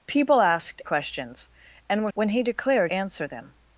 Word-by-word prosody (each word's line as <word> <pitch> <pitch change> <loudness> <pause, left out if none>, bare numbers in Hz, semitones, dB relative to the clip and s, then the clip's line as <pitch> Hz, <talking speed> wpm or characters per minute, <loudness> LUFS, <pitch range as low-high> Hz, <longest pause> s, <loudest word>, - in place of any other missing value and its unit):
People 285 -3 +4
asked 170 0 +2
questions, 130 - -3 0.4
and 205 +2 0
were 210 - -2
when 215 +1 0
he 245 +4 +1
declared 240 -5 +1
answer 185 -5 -2
them. - - -15
200 Hz, 160 wpm, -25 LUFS, 165-240 Hz, 0.4 s, People